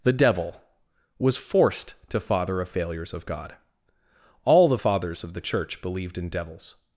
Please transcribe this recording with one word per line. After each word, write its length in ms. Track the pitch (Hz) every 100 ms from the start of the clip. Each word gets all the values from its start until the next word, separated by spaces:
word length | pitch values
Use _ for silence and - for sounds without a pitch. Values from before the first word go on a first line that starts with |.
The 100 | 123
Devil, 460 | 127 131 90 85 - _ _ _ _ _ _
was 180 | 131 -
Forced 580 | - 196 127 - - - _
to 120 | 107
Father 420 | - 95 90 92
a 40 | 90
Failures 460 | 92 85 82 80
of 140 | 85 -
God. 300 | 78 78 - _ _ _ _ _ _ _ _ -
All 200 | 165 165
the 120 | 123
fathers 480 | 110 98 87 82
of 100 | 85
the 80 | 87
church 400 | - 104 80 -
believed 380 | 92 92 90 87
in 100 | 87
devils. 460 | 87 82 82 - - _